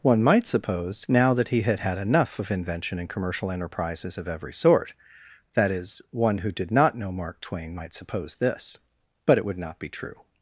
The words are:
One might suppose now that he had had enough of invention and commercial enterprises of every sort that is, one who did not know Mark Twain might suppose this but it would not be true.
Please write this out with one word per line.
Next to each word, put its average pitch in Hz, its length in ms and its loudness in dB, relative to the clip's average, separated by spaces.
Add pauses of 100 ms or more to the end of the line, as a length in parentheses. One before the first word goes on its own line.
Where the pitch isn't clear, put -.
One 117 220 6
might 185 240 6
suppose 92 600 0
now 127 280 6
that 120 140 0
he 120 120 2
had 104 180 0
had 92 180 -2
enough 117 420 0
of 101 100 -6
invention 90 480 -4
and 87 100 -6
commercial 92 440 -4
enterprises 87 680 -4
of 85 100 -8
every 78 260 -8
sort - 400 4 (600)
that 101 160 4
is, 92 320 -2 (100)
one 110 280 2
who 95 120 -4
did 87 200 -6
not 135 240 4
know 101 160 -6
Mark 90 300 -8
Twain 85 340 -8
might 82 180 -8
suppose - 420 -4
this - 420 0 (480)
but 135 120 8
it 98 80 -2
would 98 140 -4
not 82 200 -10
be 78 120 -10
true. - 320 -12 (200)